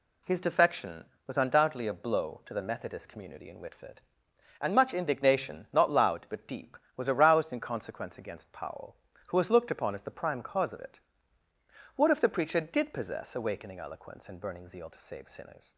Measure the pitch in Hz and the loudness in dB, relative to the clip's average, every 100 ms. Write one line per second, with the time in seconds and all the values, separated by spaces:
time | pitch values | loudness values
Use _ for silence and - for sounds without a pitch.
0 | _ _ - 180 180 - 170 - 95 82 | _ _ -4 -2 0 4 4 4 -10 -10
1 | - _ - 139 131 151 156 123 110 90 | -16 _ -4 0 4 6 4 2 -4 -4
2 | 117 104 78 - - 104 95 117 113 90 | 0 0 0 -8 -6 -4 -2 -6 -6 -8
3 | - 110 92 69 87 92 87 - - - | -10 -14 -12 -14 -16 -12 -14 -14 -18 -18
4 | _ _ _ _ _ - 147 214 254 180 | _ _ _ _ _ -6 2 4 4 0
5 | 160 135 135 135 - 78 - 143 170 143 | 0 4 6 6 0 -12 0 4 4 6
6 | 107 85 - 107 - 123 - - _ - | 4 2 -6 -10 -8 -10 -10 -20 _ -4
7 | 127 127 156 160 156 123 - 117 - - | -2 6 6 6 2 -8 -6 -6 -6 -10
8 | - - 92 85 - - 78 - - _ | -10 -10 -12 -14 -16 -10 -8 -8 -14 _
9 | _ _ - 180 175 233 240 - 113 101 | _ _ -2 0 4 4 4 -2 -2 -4
10 | - - 165 131 - 196 151 - - - | -10 -6 -4 -4 -4 -2 -2 -4 -14 -18
11 | _ _ _ _ _ _ _ - - - | _ _ _ _ _ _ _ -20 -16 2
12 | 311 285 220 185 156 170 160 285 302 - | 4 6 2 0 0 0 0 -2 -2 -4
13 | 92 58 - 123 110 101 104 90 76 76 | -4 -6 -6 -4 -2 -2 -6 -10 -10 -12
14 | - - - 92 101 87 90 90 80 - | -14 -16 -14 -10 -10 -10 -14 -12 -14 -14
15 | - 76 67 - - - - | -14 -14 -12 -16 -16 -20 -20